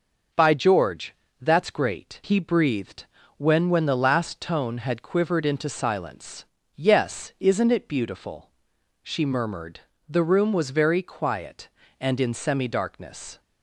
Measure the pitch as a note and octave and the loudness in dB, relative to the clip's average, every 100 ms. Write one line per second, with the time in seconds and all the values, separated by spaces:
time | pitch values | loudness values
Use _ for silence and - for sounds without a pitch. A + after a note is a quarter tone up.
0 | _ _ _ - D#3+ D3 F#3 F#3 A2 D#2+ | _ _ _ 2 4 6 4 6 4 -2
1 | - _ _ _ B2 E3 - - B2+ F2+ | -14 _ _ _ 2 2 2 -2 -2 -2
2 | _ - - G3+ D#3+ E3+ D3+ G#2 F#2 - | _ -20 0 0 2 2 2 0 -6 -16
3 | - _ _ _ D3 D#3+ F3 E3+ D#3 B2+ | -20 _ _ _ 2 2 4 2 2 2
4 | C3 D3+ E3 - - E3 A#2+ A#2+ B2+ A#2+ | 4 2 0 -12 -6 -4 -2 -4 -4 -6
5 | - F3 E3+ E3+ D3 C#3+ D3 - B2 G2+ | -2 -2 0 0 0 -2 -6 -4 -2 -2
6 | E2 B1+ - - - _ _ - E3+ F#3+ | -6 -16 -20 -20 -20 _ _ -2 4 4
7 | F#2 - - _ F#3+ F#3+ A#3 A#3+ - C#3 | 2 -10 -16 _ 0 2 2 2 -2 -4
8 | A2 F#2 - D#2 _ _ _ _ _ _ | -2 -6 -10 -12 _ _ _ _ _ _
9 | - - C#3+ C3 A2+ F2+ E2 - _ _ | -12 -4 -2 -2 -4 -6 -12 -16 _ _
10 | - E3 E3 F#3+ G#3+ F#3+ C3+ C#3+ D3+ F3 | -4 -2 2 2 2 -2 -2 0 2 0
11 | F3+ - C#3+ G#2 D#2 - - _ _ _ | -4 -6 -4 -4 -8 -16 -20 _ _ _
12 | C3+ B2+ B2 A#2+ - C#3 B2+ A#2+ F#2 - | -4 0 -2 -2 -2 -2 -2 -4 -4 -10
13 | E2 - - - _ _ | -18 -16 -20 -20 _ _